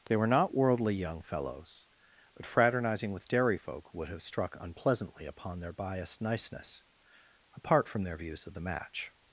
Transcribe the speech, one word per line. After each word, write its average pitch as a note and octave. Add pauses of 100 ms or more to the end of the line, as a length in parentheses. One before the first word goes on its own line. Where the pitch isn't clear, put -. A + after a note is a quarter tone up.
They A2+
were A2
not C3+
worldly A#2+
young E2
fellows, C#2 (480)
but -
fraternizing A#2
with F#2+
dairy B2
folk -
would D#2+
have E2
struck -
unpleasantly G2
upon F2
their F2
biased F#2+
niceness, - (720)
apart -
from G#2
their E2+
views D#2+
of D#2+
the -
match. - (220)